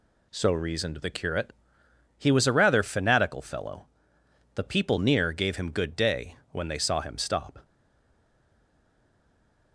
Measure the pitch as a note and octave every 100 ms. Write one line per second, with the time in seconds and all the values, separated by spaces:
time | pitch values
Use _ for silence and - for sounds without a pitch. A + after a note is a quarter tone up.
0 | _ _ _ - G#2 E2+ E2 E2 F2 D#2
1 | F2+ - F2 E2 - _ _ _ _ _
2 | _ _ - C3+ B2+ B2 G3+ A#2+ - G#2
3 | G2 B2 F#2+ C2 - B1+ G1+ G1+ - _
4 | _ _ _ _ _ - - G3 - F#2+
5 | G#2 C3 E2+ E2 F#2+ F#2 F2 D#2 E2 E2
6 | A2 C#2 A#1+ - _ F2+ E2 D2+ - E2
7 | D2+ A1+ - F#2 - - _ _ _ _
8 | _ _ _ _ _ _ _ _ _ _
9 | _ _ _ _ _ _ _